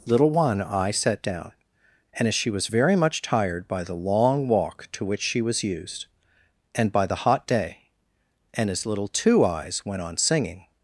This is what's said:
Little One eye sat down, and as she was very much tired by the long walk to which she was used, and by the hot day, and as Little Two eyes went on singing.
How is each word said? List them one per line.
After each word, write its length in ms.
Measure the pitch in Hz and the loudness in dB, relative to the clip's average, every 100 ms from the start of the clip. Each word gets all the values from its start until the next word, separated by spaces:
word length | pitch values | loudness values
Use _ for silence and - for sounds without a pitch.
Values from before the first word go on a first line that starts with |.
Little 260 | - 120 151 | 2 4 6
One 300 | 160 147 101 | 4 2 0
eye 300 | 101 101 95 | 0 0 0
sat 300 | - 123 101 | 0 0 0
down, 320 | - 87 82 _ _ _ _ _ _ | -4 -6 -10 _ _ _ _ _ _
and 140 | - 113 | -2 0
as 60 | |
she 160 | - 123 | 0 -2
was 180 | 101 - | -2 0
very 300 | 113 147 196 | 2 4 4
much 260 | 156 - | 2 -2
tired 460 | - 120 98 87 - | -2 0 0 -4 -6
by 160 | 92 | -6
the 100 | 87 | -4
long 540 | 85 92 101 123 143 131 | -6 0 2 4 2 2
walk 400 | 107 80 - - | 2 2 -8 -16
to 100 | - | -8
which 180 | 98 101 | -6 -4
she 200 | - 127 | -2 -2
was 200 | 113 113 | -2 -2
used, 440 | 107 85 90 - - _ _ _ _ _ _ | -4 -6 -8 -14 -16 _ _ _ _ _ _
and 180 | - 107 | -2 2
by 140 | 101 95 | 2 0
the 100 | 92 | 0
hot 300 | 117 131 - | 2 0 2
day, 440 | 120 82 - _ _ _ _ _ _ _ | -2 -2 -10 _ _ _ _ _ _ _
and 160 | - 104 | -4 -2
as 160 | 90 113 | -2 -4
Little 240 | 101 101 | -4 -4
Two 340 | - 220 233 | 0 4 4
eyes 420 | 104 80 73 - 104 | 4 0 -6 -8 -8
went 160 | 98 | -8
on 140 | 85 85 | -6 -4
singing. 500 | - 160 95 90 _ _ | 0 0 -2 -8 _ _